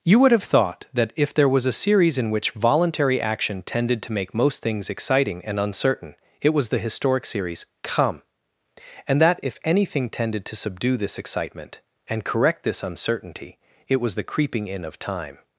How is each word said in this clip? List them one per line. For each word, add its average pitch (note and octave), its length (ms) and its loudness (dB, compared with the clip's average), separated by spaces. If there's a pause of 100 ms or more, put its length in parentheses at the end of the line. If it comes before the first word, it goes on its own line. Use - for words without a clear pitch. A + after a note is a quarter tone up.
You F#3+ 140 6
would B3+ 140 8
have A3 120 4
thought G2 480 2
that A#2 240 0
if D3 160 0
there C#3+ 160 4
was C3 200 2
a B2+ 40 2
series F3 460 2
in A2+ 140 0
which G#2+ 200 0
voluntary C3 720 2
action G#2+ 400 -4
tended A#2+ 400 -2
to - 100 -8
make G2+ 220 -2
most B2+ 300 0
things G#2+ 260 -2
exciting G#2 560 0
and G2+ 140 -4
uncertain G#2 560 -2 (260)
it D3 80 4
was D3+ 200 0
the A#2+ 100 0
historic B2+ 440 -2
series; F2+ 440 -6 (160)
come G#2+ 400 0 (840)
and C#3 140 2
that E3+ 220 4
if C3 200 -6
anything D#3+ 460 0
tended A2 360 -2
to - 100 -8
subdue A2+ 420 -2
this G2+ 220 -2
excitement E2 640 -6 (280)
and A2 160 -4
correct C#3 380 0
this - 180 -2
uncertainty F#2 760 -6 (280)
it C3+ 140 2
was A2+ 140 -2
the G2+ 100 -4
creeping A#2+ 440 -2
in F#2 180 -6
of D#2 120 -10
time. D#2+ 420 -6 (180)